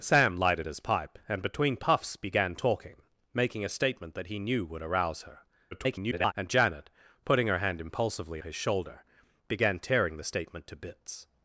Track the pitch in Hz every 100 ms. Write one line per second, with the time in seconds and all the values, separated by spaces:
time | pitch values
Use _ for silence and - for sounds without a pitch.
0 | - 147 123 87 90 85 80 76 - 101
1 | 78 - - 101 95 - 147 123 - 156
2 | - - 101 104 92 85 127 104 - -
3 | _ _ _ 117 123 110 101 - 135 123
4 | 82 95 90 104 101 123 82 80 80 92
5 | 85 78 - - _ _ _ - 131 95
6 | 101 - 110 - 90 127 113 73 - _
7 | - _ - 135 113 90 98 85 82 -
8 | 113 - 82 80 78 - - 98 87 -
9 | _ _ _ _ _ 107 110 90 - 127
10 | 90 78 - 92 85 85 - 73 87 -
11 | - - - _